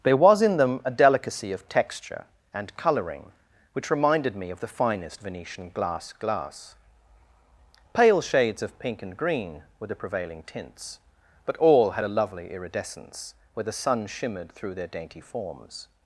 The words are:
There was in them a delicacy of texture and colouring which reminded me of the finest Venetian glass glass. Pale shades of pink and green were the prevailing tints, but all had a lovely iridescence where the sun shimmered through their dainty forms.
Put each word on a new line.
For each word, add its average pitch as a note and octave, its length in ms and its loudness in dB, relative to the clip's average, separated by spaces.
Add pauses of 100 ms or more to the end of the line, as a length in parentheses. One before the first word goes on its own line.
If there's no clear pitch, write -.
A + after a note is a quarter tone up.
There C3 140 6
was G3 240 8
in G#3 160 4
them C3 260 2
a C3 60 -2
delicacy B2+ 600 4
of - 180 -8
texture - 560 -2 (280)
and G2+ 220 -10
colouring F2 520 -2 (460)
which - 180 -4
reminded D3 440 2
me F#2+ 140 -8
of F2+ 100 -10
the A2+ 80 -8
finest G#2 540 -4
Venetian F2+ 520 -12
glass F2 420 -6
glass. F#2+ 640 -6 (1160)
Pale A3 300 6
shades A#2 400 2
of - 160 -8
pink A#2+ 240 -6
and F#2+ 140 -10
green G#2+ 460 -4 (160)
were G#2 100 -10
the G#2 60 -6
prevailing F2 500 -6
tints, - 560 -14 (440)
but - 120 -4
all C3+ 340 6
had G#2 140 -4
a G2+ 120 -4
lovely F#2+ 360 -2
iridescence - 840 -10 (220)
where A2 100 -6
the G#2+ 80 -4
sun A#2+ 340 0
shimmered F#2+ 440 -8
through F#2+ 240 -10
their F2+ 120 -8
dainty E2 340 -12
forms. D#2+ 680 -12 (180)